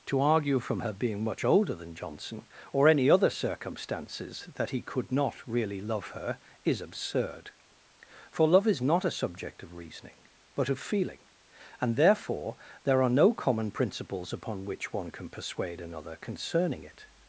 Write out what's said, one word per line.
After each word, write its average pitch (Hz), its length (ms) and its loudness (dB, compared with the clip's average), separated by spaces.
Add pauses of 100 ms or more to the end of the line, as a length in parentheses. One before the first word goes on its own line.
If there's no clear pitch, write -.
To 139 120 2
argue 143 400 4
from 107 220 -2
her 110 120 -4
being 104 300 -2
much 113 220 -2
older 143 320 4
than 85 180 -10
Johnson, 80 540 -10 (240)
or 139 160 6
any 143 220 6
other 185 200 6
circumstances, - 1300 -6
that 117 140 -2
he 127 120 -2
could - 300 -4
not 135 360 0
really 104 340 -2
love 107 260 -4
her, 110 320 -6 (240)
is 117 180 0
absurd; 82 720 -4 (800)
for 160 160 4
love 190 180 8
is 180 140 2
not 156 240 2
a 165 80 0
subject 87 500 -6
of 85 140 -14
reasoning, - 500 -14 (300)
but - 140 0
of 131 100 0
feeling, - 480 -2 (540)
and 117 160 0
therefore 123 580 2 (280)
there 131 180 4
are 123 80 4
no 160 240 6
common 110 380 0
principles 101 600 -4
upon 98 320 -6
which - 300 -8
one 90 180 -4
can 92 160 -12
persuade 87 540 -8
another 82 340 -10
concerning 135 680 -4
it. - 260 -20 (200)